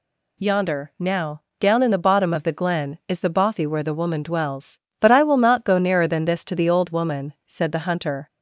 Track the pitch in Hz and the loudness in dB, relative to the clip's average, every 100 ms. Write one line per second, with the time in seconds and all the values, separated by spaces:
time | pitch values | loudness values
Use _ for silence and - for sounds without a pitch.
0 | _ _ _ _ 202 202 185 143 147 _ | _ _ _ _ 0 0 0 -4 -6 _
1 | 180 190 156 151 _ _ 196 233 254 190 | -4 -2 -4 -8 _ _ 2 4 2 2
2 | 190 196 180 165 165 147 180 170 143 147 | 4 4 2 0 -2 -2 -2 -2 -4 -10
3 | - 180 180 165 202 220 151 156 151 151 | -8 -4 -2 0 0 0 -2 -2 -4 -4
4 | 170 156 147 165 151 135 - - _ _ | -4 -4 -4 -4 -4 -6 -12 -20 _ _
5 | 214 254 302 277 233 247 - 185 180 185 | 6 6 4 4 4 2 2 2 2 2
6 | 165 160 160 170 - 170 170 180 170 165 | 2 0 -2 -2 -4 -2 2 2 0 -2
7 | 165 139 143 - - - 165 160 165 170 | -2 -4 -8 -14 -18 -4 -4 -2 -4 -4
8 | 165 135 135 _ | -4 -6 -10 _